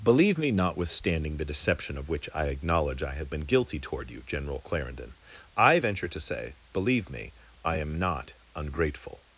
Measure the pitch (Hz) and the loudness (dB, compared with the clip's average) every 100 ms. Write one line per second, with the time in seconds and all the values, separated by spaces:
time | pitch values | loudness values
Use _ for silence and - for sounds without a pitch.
0 | 113 127 202 160 151 98 92 - 85 - | 6 6 6 4 2 4 2 0 -2 0
1 | - 82 76 76 73 73 - - - 69 | 0 0 -2 -4 -2 0 2 0 -2 -8
2 | 71 80 - 78 73 69 82 85 73 67 | -4 -4 -4 -2 -2 -2 2 2 2 -2
3 | 71 71 71 76 76 127 123 73 - 67 | -6 -6 -6 -6 2 2 2 -6 -6 -6
4 | 58 60 - 76 71 65 - 85 64 60 | -6 -12 -6 -6 -4 -6 -4 -4 -4 -8
5 | 57 - - - - - 117 170 120 98 | -12 -16 -20 -20 -8 4 6 6 2 -2
6 | 87 - - 60 60 - - 95 101 127 | -4 -6 -6 -6 -6 -12 -6 0 2 2
7 | - 62 52 - - - 85 80 73 80 | 0 -10 -12 -16 -20 -6 -2 -2 -2 0
8 | 92 76 - - - 80 73 71 78 - | 0 -2 -8 -18 -12 -8 -6 0 0 0
9 | - 50 _ | -14 -14 _